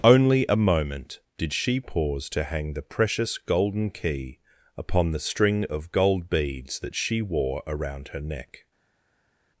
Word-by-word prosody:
Only 130 +2 +8
a 105 - +5
moment 80 - +1 0.2
did 80 -3 -3
she 125 +10 +1
pause 75 - -3
to 75 - -1
hang 75 0 -5
the - - -6
precious 110 +1 0
golden 105 +1 0
key 70 -8 -5 0.4
upon 90 -2 0
the 75 - -2
string 105 +6 +2
of 75 +3 -6
gold 95 -2 +3
beads 70 -6 -2
that - - -9
she 115 0 0
wore 80 -10 -2
around 70 -2 -6
her 70 - -8
neck. 75 -4 -10
80 Hz, 150 wpm, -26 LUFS, 75-105 Hz, 0.4 s, Only